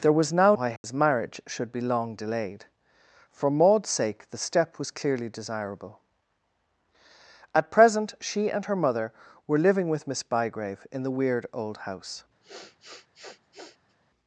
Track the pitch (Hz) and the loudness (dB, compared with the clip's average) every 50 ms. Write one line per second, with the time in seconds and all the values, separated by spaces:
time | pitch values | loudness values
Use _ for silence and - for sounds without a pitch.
0 | - 151 151 156 160 147 165 180 190 202 208 202 127 120 113 - - 113 123 139 | 6 6 6 6 2 2 4 4 6 6 6 4 0 -4 -4 -8 -12 -8 0 2
1 | 151 151 135 117 95 - - - _ - - - 127 113 - 123 120 123 123 120 | 4 4 4 2 -2 -6 -10 -18 _ -12 -8 -8 -8 -6 -4 -4 -2 0 -2 -2
2 | 117 113 110 - 110 107 113 117 110 92 101 101 - _ _ _ _ _ _ _ | -2 -4 -8 -8 -6 -4 -4 -4 -4 -6 -8 -14 -20 _ _ _ _ _ _ _
3 | _ _ _ _ _ _ _ - - 143 143 151 165 190 214 220 196 - - - | _ _ _ _ _ _ _ -2 0 0 4 6 6 6 6 4 2 -2 -2 -2
4 | 123 107 104 _ - _ - - - - - 180 165 160 _ - 143 - _ - | -2 -2 -4 _ -14 _ -10 -10 -10 0 0 0 0 0 _ -10 -10 -10 _ -4
5 | - 147 135 123 120 113 - - 104 117 113 107 104 98 101 90 - 101 113 _ | -2 -2 -2 -2 -4 -8 -10 -12 -10 -8 -8 -6 -6 -8 -8 -10 -14 -18 -18 _
6 | _ _ _ _ _ _ _ _ _ _ _ _ _ _ _ _ _ _ _ _ | _ _ _ _ _ _ _ _ _ _ _ _ _ _ _ _ _ _ _ _
7 | _ - - - - - - - - _ - 156 160 _ - 208 226 233 208 214 | _ -20 -20 -20 -20 -20 -20 -20 -20 _ -2 -2 -2 _ 8 8 8 8 8 0
8 | 214 208 - _ - - - 208 214 202 - 202 196 - 202 185 160 135 117 113 | -4 -6 -8 _ -12 -6 -4 -2 -2 -2 -2 -4 -4 -4 -2 0 0 0 0 0
9 | 110 113 _ - - - - - _ - 151 147 160 190 196 196 180 165 156 147 | -4 -6 _ -16 -20 -20 -20 -20 _ 0 0 4 4 4 4 4 0 -2 -2 -4
10 | - 143 131 - - _ 120 117 117 113 - 113 107 98 98 - - - - 135 | -4 -6 -8 -8 -4 _ 0 0 0 -2 -4 -6 -8 -8 -8 -10 -14 -10 -8 -6
11 | 131 135 131 131 135 131 123 120 - - - 127 110 107 104 - - 101 95 87 | -4 -4 -2 0 0 0 0 -2 -4 -6 -8 -8 -8 -8 -8 -10 -10 -10 -10 -10
12 | - - - - - _ _ _ _ _ - - - - _ _ _ - - - | -12 -16 -16 -16 -18 _ _ _ _ _ -20 -20 -20 -20 _ _ _ -20 -20 -20
13 | _ _ _ _ - - - _ _ _ _ 415 - - _ _ _ _ _ _ | _ _ _ _ -20 -20 -20 _ _ _ _ -20 -20 -20 _ _ _ _ _ _
14 | _ _ _ _ _ | _ _ _ _ _